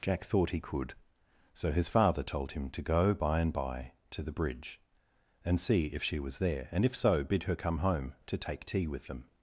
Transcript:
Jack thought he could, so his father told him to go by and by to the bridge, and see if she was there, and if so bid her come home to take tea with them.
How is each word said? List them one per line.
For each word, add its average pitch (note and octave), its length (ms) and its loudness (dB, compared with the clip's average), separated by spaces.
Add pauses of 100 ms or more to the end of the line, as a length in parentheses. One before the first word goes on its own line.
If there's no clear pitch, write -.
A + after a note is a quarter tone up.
Jack F#2+ 220 -2
thought F#2 260 4
he E2+ 100 -2
could, C2+ 340 -4 (600)
so - 180 -2
his E2+ 180 2
father F#2+ 340 4
told C#2 300 -4
him C#2 160 -4
to - 120 -8
go E2+ 320 4
by D#2+ 260 2
and E2 140 2
by C2 400 -4 (160)
to - 140 -8
the D2 80 -6
bridge, C#2 500 -4 (640)
and F2+ 140 4
see F2 280 4
if D2 160 -4
she - 160 -2
was C2+ 200 -6
there, D#2 320 0
and F#2+ 140 2
if B2+ 100 0
so F2 280 4
bid F2 200 0
her F2 120 0
come E2 240 -2
home D2 340 0 (120)
to - 120 -4
take - 300 -8
tea F#2 220 -2
with C#2+ 200 -8
them. B1+ 220 -10 (140)